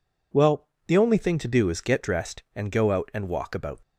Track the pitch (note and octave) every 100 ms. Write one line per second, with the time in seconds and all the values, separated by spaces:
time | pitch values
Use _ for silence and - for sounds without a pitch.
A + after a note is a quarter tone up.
0 | _ _ _ C#3 D3+ D3+ _ _ - F3
1 | A#3 A3 F#3 E3 B2 B2 F#2+ E2 - B2+
2 | - F2 - - _ - G2+ A2+ G#2+ F#2
3 | - G#2+ F#2+ D#2+ - F2 D#2 C2 _